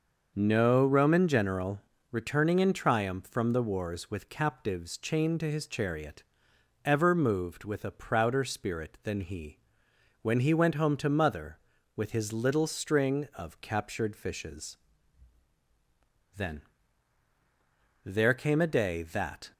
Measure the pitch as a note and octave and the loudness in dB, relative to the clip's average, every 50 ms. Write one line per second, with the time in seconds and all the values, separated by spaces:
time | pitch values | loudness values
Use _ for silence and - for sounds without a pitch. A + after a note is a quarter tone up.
0 | _ _ _ _ _ _ _ G2 G#2 G#2 G#2+ A2+ A#2 A#2+ B2 C3 C3+ C3+ C3+ C#3 | _ _ _ _ _ _ _ 0 2 4 4 6 6 6 6 6 4 6 6 6
1 | C#3+ D3 E3 F3 F#3 E3 C#3+ A2+ G2+ G2 F#2+ F#2 F#2 F#2+ G2+ G2+ _ _ _ _ | 6 6 6 4 4 4 4 2 2 2 0 -2 -2 -4 -6 -8 _ _ _ _
2 | _ _ - A#2 A2 - - D3 D3+ E3 F3 F#3 F#3+ F#3+ F#3 - - D#3 B2 G#2+ | _ _ -6 -6 -6 -2 0 2 2 4 2 2 2 2 0 0 0 2 2 2
3 | G2+ F#2+ F#2 F#2 - - - B2 A#2 A#2 A#2+ B2+ A#2+ G#2+ G2 F#2 F2+ E2+ F2 E2+ | 0 -2 -4 -8 -10 -6 -4 -2 0 2 2 0 0 0 -2 -2 -4 -4 -8 -10
4 | - _ G#2+ G2 - _ - - D#3 D3+ - _ _ G#2+ F#2+ F2 E2+ F2 - - | -8 _ -8 -8 -8 _ -6 -4 -4 -4 -4 _ _ -4 -4 -4 -6 -10 -14 -12
5 | - - D#3+ D#3 D#3 D#3+ E3 D#3+ D#3+ D#3 D3 D3+ D3 - - - G#2+ F#2 D#2+ D#2 | -6 -4 -2 0 0 0 0 -2 -4 -4 -4 -6 -8 -8 -4 -4 -4 -2 -4 -6
6 | D2+ D2 - - _ _ _ _ _ _ _ _ _ _ _ _ _ D3 D3 C#3+ | -10 -12 -16 -18 _ _ _ _ _ _ _ _ _ _ _ _ _ 0 2 4
7 | E3+ F3 F3+ F3 D3 A#2 G2+ F#2 F2+ F2 E2 - - G2+ G#2 F#2+ - G2+ - - | 4 2 4 4 2 2 2 0 -2 -6 -8 -12 -8 -8 -8 -6 -8 -10 -10 -12
8 | - - A#2+ A2 A2+ A#2+ B2 C3+ C3 B2+ - - - G#2 F2 D#2+ D#2+ - - _ | -6 0 2 4 4 4 2 0 -2 -4 -8 -6 -6 -6 -4 -4 -8 -12 -14 _
9 | _ G#2+ G#2 G2+ F2+ E2 G2+ F2 D#2 D2 - _ _ _ _ _ _ _ _ _ | _ -4 -4 -4 -4 -6 -8 -10 -10 -14 -16 _ _ _ _ _ _ _ _ _
10 | _ _ _ _ _ A2 A#2 B2+ B2 D3+ E3 D#3+ E3+ E3+ D#3 D3 D#3+ D3+ D3 C3+ | _ _ _ _ _ 0 0 2 2 2 4 4 4 2 2 2 0 0 0 0
11 | - D3 C#3+ D3+ D#3 C#3+ - E2+ D2+ D2+ D#2 _ _ _ _ _ _ _ _ - | -2 0 2 4 2 2 2 -2 -10 -12 -16 _ _ _ _ _ _ _ _ -6
12 | G#2+ - - A2+ G#2+ G#2 A2+ A2+ A#2 C3 C3+ D#3 D#3+ D#3 - - - - D3+ D3 | -6 -2 -2 -4 -4 -2 -4 0 0 2 2 2 0 0 -4 -10 -2 0 2 2
13 | C3+ C3+ C3+ C#3+ D3 - - - F2 D#2+ - _ - - A2 G#2 G#2 - - - | 2 2 0 -2 -4 -8 -10 -12 -12 -12 -14 _ -8 -4 -2 -2 -2 -4 -6 -4
14 | A#2 G#2+ G#2+ - - F#2+ D#2+ - - D#2+ D2 D2+ - - - _ _ _ _ _ | -4 -4 -4 -6 -8 -8 -8 -8 -12 -12 -14 -12 -14 -16 -16 _ _ _ _ _
15 | _ _ _ _ - _ _ _ _ _ _ _ _ _ _ _ _ _ _ _ | _ _ _ _ -20 _ _ _ _ _ _ _ _ _ _ _ _ _ _ _
16 | _ _ _ _ _ _ _ G2 G2+ E2+ D#2 D2+ - _ _ _ _ _ _ _ | _ _ _ _ _ _ _ -8 -6 -6 -6 -10 -14 _ _ _ _ _ _ _
17 | _ _ _ _ _ _ _ _ _ _ _ _ _ _ _ _ _ _ _ _ | _ _ _ _ _ _ _ _ _ _ _ _ _ _ _ _ _ _ _ _
18 | _ G2+ F#2+ G#2+ A2 A#2+ B2+ B2+ - D3+ D3 D3+ F3 E3 D3+ B2+ G#2+ F#2 E2+ E2+ | _ -4 0 2 4 4 2 2 0 0 2 2 2 2 2 0 0 0 -2 -4
19 | E2 D#2+ - G#2 F#2 C#2 - - - - _ | -6 -6 -4 -4 -4 -4 -6 -14 -18 -20 _